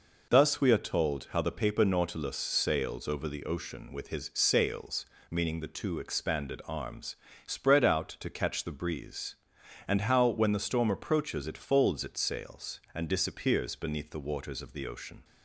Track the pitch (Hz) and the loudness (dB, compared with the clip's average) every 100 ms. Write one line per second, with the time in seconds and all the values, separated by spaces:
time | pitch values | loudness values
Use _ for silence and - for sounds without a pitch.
0 | _ _ _ 123 147 - 135 107 - 90 | _ _ _ 6 6 4 6 4 4 0
1 | 78 71 - 87 80 - 107 104 101 90 | 2 0 -2 0 0 0 0 4 4 4
2 | 87 82 69 - - - - 73 65 60 | 0 -2 -4 -4 -4 -2 0 0 0 -4
3 | 73 73 76 71 - 85 - 58 58 69 | -4 -2 -2 -4 -4 -4 -4 -12 -8 -8
4 | - 78 - - - 123 73 52 - - | -6 -8 -6 -2 2 4 2 -2 -8 -10
5 | - - - 85 82 80 78 - 101 80 | -10 -20 -4 0 0 -2 -6 -6 -4 -4
6 | 69 - - 78 69 65 - 80 60 57 | -4 -4 -2 -2 -4 -8 -6 -4 -4 -8
7 | - - - - - - 135 143 117 80 | -12 -14 -20 -20 -12 -2 4 6 6 4
8 | 82 - 85 - 90 - - 71 87 76 | 0 -8 -8 -2 -2 -2 -6 -4 -2 -2
9 | 53 - - - _ _ - - - 101 | -6 -10 -10 -12 _ _ -20 -16 -2 0
10 | 107 127 123 110 107 104 - 123 113 98 | 4 4 4 4 2 2 0 2 2 0
11 | - 156 147 76 71 - - 139 117 69 | 2 0 2 -4 -4 -8 2 4 6 2
12 | 65 - - 60 - - - - _ 82 | -6 -4 -4 -4 -8 -12 -12 -12 _ -6
13 | 80 92 - - 131 95 62 - 78 76 | -2 0 -2 -2 0 0 0 -6 -4 -4
14 | 73 78 71 73 73 65 64 73 62 60 | -4 -8 -4 -4 -4 -10 -8 -8 -8 -8
15 | - 53 - _ | -12 -14 -20 _